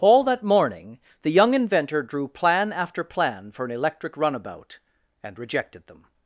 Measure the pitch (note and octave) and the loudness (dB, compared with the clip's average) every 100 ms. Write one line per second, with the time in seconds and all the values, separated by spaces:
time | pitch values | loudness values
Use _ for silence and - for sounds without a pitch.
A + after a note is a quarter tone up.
0 | G3 B3+ C4 B3+ G#3 G3+ C#3+ F2 F2+ A#2 | 8 6 4 -2 2 2 2 -4 -18 -20
1 | _ _ D#3 E3 A3+ C4+ A3+ F#3 C#3+ D3+ | _ _ 2 4 4 2 2 0 0 -4
2 | B2 C#3+ C#3+ - F3 F3 G#3 F3+ F3 - | -4 -8 -8 -2 0 0 -2 -6 -6 -8
3 | E3 - D3+ G2+ G2+ - B2+ A#2+ D3+ - | -8 -2 -4 -4 -16 -10 -8 -4 -4 -4
4 | D#3 C#3+ D3+ C3 G2 E2 _ - _ _ | -14 -4 -4 -4 -12 -16 _ -20 _ _
5 | _ _ G#2 G2 A#2 C#3 - - _ - | _ _ -18 -14 -6 -6 -6 -18 _ -20
6 | _ _ | _ _